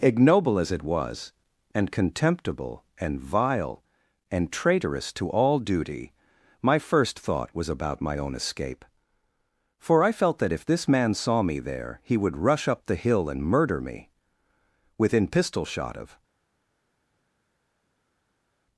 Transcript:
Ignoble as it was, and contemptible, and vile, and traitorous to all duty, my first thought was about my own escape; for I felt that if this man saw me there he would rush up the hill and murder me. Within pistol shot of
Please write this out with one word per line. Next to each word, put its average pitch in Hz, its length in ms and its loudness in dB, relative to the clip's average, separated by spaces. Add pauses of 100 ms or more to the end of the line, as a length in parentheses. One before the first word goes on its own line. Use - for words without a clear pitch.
Ignoble 135 540 6
as 85 140 0
it 85 100 -4
was, 71 500 -4 (440)
and 101 160 0
contemptible, 85 920 -2 (160)
and 76 200 -4
vile, 85 640 -2 (480)
and 87 200 0
traitorous 165 640 -2
to 90 160 -4
all 135 300 2
duty, 76 520 -4 (480)
my 143 200 2
first - 400 0
thought 69 340 -4
was 80 160 -4
about 73 320 -4
my 76 160 -2
own 69 160 -4
escape; 65 500 -8 (920)
for 165 260 4
I 214 80 4
felt 175 280 0
that 95 120 0
if 80 140 -4
this 170 220 0
man 127 260 4
saw 117 300 0
me 78 160 -2
there 62 440 -8
he 120 140 0
would 98 180 0
rush 117 320 0
up 131 200 -4
the 104 80 0
hill 95 340 0
and 69 160 -6
murder 110 340 2
me. 64 300 -12 (880)
Within 107 300 4
pistol 165 380 -2
shot 60 320 -8
of - 200 -16 (2500)